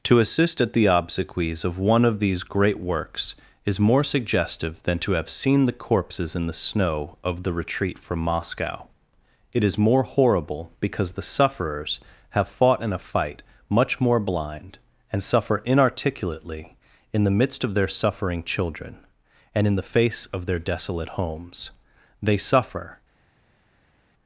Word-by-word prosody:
To 120 - +6
assist 165 +9 +5
at 120 - 0
the 110 -3 +4
obsequies 85 -2 0
of 90 -1 -3
one 110 +5 +4
of 115 -3 +2
these 95 -4 0
great 100 0 +1
works 90 0 -3 0.3
is 100 -1 -1
more 120 +7 +5
suggestive 105 - -1
than 90 -1 0
to 100 - -1
have 80 -3 -1
seen 135 0 +5
the 120 - 0
corpses 85 -3 -1
in 85 -2 -3
the 85 - -5
snow 80 -4 0
of 90 0 -5
the 95 - -2
retreat 85 -1 -4
from 85 -2 -6
Moscow, 85 0 -3 0.6
It 120 - 0
is 105 0 +2
more 120 +5 +4
horrible 85 - 0
because 100 -3 -3
the - - -7
sufferers 90 - +1 0.3
have - - 0
fought 130 -1 +3
in 110 -4 -3
a - - -3
fight - - -4 0.3
much 125 +6 +2
more 120 -2 +3
blind 80 -7 -6 0.3
and 100 - -2
suffer 110 0 +2
inarticulately 125 - 0 0.3
in 105 -1 +1
the 100 0 +2
midst 130 +4 +1
of 110 -6 -2
their 100 -2 +1
suffering 95 -6 -1
children 85 -1 -5 0.5
and 105 0 +2
in 100 - +1
the 95 - -5
face 115 -1 +2
of 90 -2 -8
their 90 -3 -2
desolate 85 -1 -3
homes. 85 -1 -4 0.5
They 105 0 +2
suffer - - +2
100 Hz, 155 wpm, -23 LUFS, 85-115 Hz, 0.6 s, To